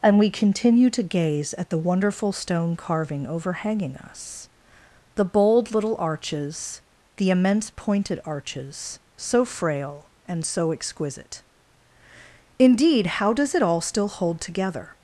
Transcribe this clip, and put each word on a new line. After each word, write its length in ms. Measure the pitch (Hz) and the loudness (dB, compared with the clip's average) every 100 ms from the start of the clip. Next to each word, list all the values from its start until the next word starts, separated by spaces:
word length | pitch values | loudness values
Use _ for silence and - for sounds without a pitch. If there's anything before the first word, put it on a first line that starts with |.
And 140 | 214 202 | 8 6
we 120 | 214 | 6
continue 600 | - 208 190 240 233 247 | 4 2 4 4 6 6
to 120 | 247 | 4
gaze 500 | 185 180 160 147 147 - | -2 0 2 0 -4 -6
at 120 | 175 | -4
the 80 | 165 | -2
wonderful 540 | 170 180 208 - 202 | 0 2 0 0 -4
stone 440 | 190 - 170 170 | -4 -4 -2 0
carving 520 | 170 - 160 160 143 135 | -4 -4 -4 -2 -6 -6
overhanging 720 | 165 185 175 208 214 151 135 | -6 -6 -4 -4 -4 -4 -8
us 500 | - - - - - _ _ - _ _ _ | -18 -18 -16 -16 -20 _ _ -20 _ _ _
the 100 | - | -4
bold 480 | 190 208 208 233 220 | 0 4 4 4 2
little 220 | 214 214 226 | -2 -2 -2
arches, 800 | 165 151 - 151 147 160 - - _ _ _ - | -4 -4 -6 -6 -6 -8 -12 -14 _ _ _ -2
the 120 | 190 | 0
immense 400 | 185 190 208 - | 2 2 0 -2
pointed 500 | - - 202 196 185 | -8 -2 -2 -2 -6
arches, 720 | - 147 - 139 135 - - - _ - | -6 -10 -8 -12 -12 -14 -14 -16 _ -14
so 260 | - 240 | 0 0
frail 640 | 247 - 165 143 139 143 _ _ - | 0 -2 -2 -2 -6 -12 _ _ -8
and 180 | 170 | -6
so 260 | 156 - 165 | -4 -2 -2
exquisite. 720 | 156 - - 147 - - - _ _ _ _ _ _ _ - - - _ - | -2 -8 -6 -8 -8 -16 -20 _ _ _ _ _ _ _ -20 -20 -20 _ 4
Indeed 500 | 254 233 320 262 175 | 6 6 4 2 0
how 260 | - 214 | 0 0
does 200 | 233 285 | 0 0
it 100 | 349 | 0
all 200 | 190 170 | 2 0
still 260 | - - 202 | -2 -4 -4
hold 320 | - 170 165 | -2 -4 -4
together? 500 | - 170 190 151 - - | -8 -6 -6 -6 -14 -20